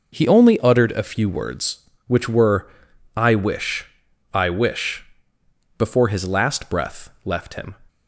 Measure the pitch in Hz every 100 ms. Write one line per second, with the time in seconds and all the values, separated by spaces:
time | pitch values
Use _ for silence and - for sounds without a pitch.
0 | _ - 156 208 240 220 123 123 117 -
1 | - - 104 87 57 65 - - _ _
2 | _ 120 - 113 110 101 - _ _ _
3 | _ - 117 110 98 - - - - _
4 | _ _ _ 98 90 90 117 - - -
5 | - _ _ _ _ _ _ _ 110 127
6 | 120 98 92 95 123 - - 87 58 -
7 | - _ 92 85 - - - 95 - _